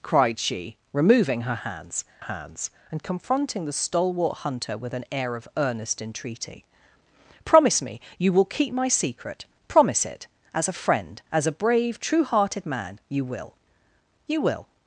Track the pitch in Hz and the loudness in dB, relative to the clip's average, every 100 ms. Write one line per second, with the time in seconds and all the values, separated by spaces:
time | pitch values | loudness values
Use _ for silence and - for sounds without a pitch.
0 | - 156 123 113 - 101 90 - _ 143 | 2 4 4 0 -6 -6 -8 -14 _ 2
1 | 170 254 143 120 120 117 117 82 85 - | 6 6 4 0 -2 -6 -6 -10 -10 -12
2 | - _ - 92 78 80 - _ _ 156 | -12 _ -10 -10 -10 -10 -12 _ _ -8
3 | - 180 - 269 285 208 156 143 - 175 | -6 -8 -2 -2 0 -4 -6 -4 -2 0
4 | 185 180 170 - 151 123 - 110 123 127 | 0 0 -2 -2 -6 -6 -6 -6 -6 -8
5 | - 139 127 120 - - 135 113 107 - | -6 -4 -4 -6 -6 -2 -2 -2 -6 -8
6 | 110 - 120 113 - - _ _ _ _ | -8 -8 -10 -10 -12 -14 _ _ _ _
7 | _ _ _ - - 320 277 - 123 104 | _ _ _ -18 6 8 8 2 -4 -10
8 | - - 185 180 190 - 285 247 254 - | -16 0 4 4 2 0 -2 -2 -2 0
9 | 143 120 107 - - _ _ 330 220 117 | -2 -4 -12 -12 -16 _ _ 6 6 2
10 | - - - _ _ 160 165 175 - 131 | -4 -8 -18 _ _ -4 -2 -2 2 2
11 | 80 98 _ 160 151 147 214 240 240 220 | 0 -16 _ 0 0 0 2 2 0 -4
12 | - 330 277 220 202 214 165 127 92 98 | 0 0 2 2 2 -2 -6 -6 -6 -12
13 | _ 139 127 110 - _ _ _ _ _ | _ -4 -2 -6 -10 _ _ _ _ _
14 | _ _ - 311 196 110 - _ | _ _ -4 0 0 -2 -10 _